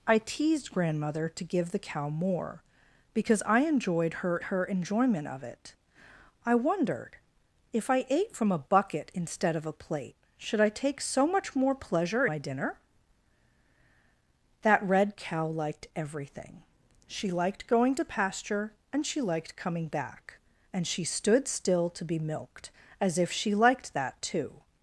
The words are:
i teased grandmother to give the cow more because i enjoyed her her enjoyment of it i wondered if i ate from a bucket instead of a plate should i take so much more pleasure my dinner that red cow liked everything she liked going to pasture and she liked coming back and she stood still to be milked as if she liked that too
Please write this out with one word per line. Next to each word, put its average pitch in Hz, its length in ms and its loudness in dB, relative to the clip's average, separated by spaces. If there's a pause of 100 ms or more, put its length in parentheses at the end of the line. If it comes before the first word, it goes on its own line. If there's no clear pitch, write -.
i 226 100 6
teased 302 540 0
grandmother 156 580 0
to - 140 -10
give 175 280 0
the 202 80 -2
cow 147 300 -6
more 170 540 -2 (500)
because 214 320 2
i 226 160 6
enjoyed 185 540 2
her 175 280 -2
her 185 220 -2
enjoyment 202 640 0
of 135 160 -10
it - 300 -14 (720)
i 233 100 4
wondered 240 580 0 (580)
if 220 180 -2
i 262 200 2
ate 349 260 0
from 214 160 2
a 170 80 0
bucket 175 540 2
instead 170 420 -2
of 156 100 -4
a 156 80 -4
plate 139 420 -8 (220)
should - 240 -2
i 214 80 6
take 277 320 -2
so 269 260 2
much 381 280 -2
more 269 200 2
pleasure 196 520 0
my 156 140 -2
dinner 147 400 -6 (1800)
that 214 200 6
red 196 320 2
cow 160 320 -4
liked 160 480 -6
everything 151 680 -10 (440)
she - 240 -4
liked 175 360 -2
going 247 280 4
to 330 100 0
pasture 208 680 -4 (180)
and 285 140 0
she - 160 -4
liked 165 340 -2
coming 170 320 -4
back - 520 -8 (340)
and 175 140 -2
she - 160 -4
stood 226 440 2
still 175 440 0
to 170 140 -10
be 160 140 -2
milked 156 520 -8 (280)
as 180 200 2
if 175 120 2
she - 220 0
liked 240 400 4
that 135 280 -4
too - 400 -6 (220)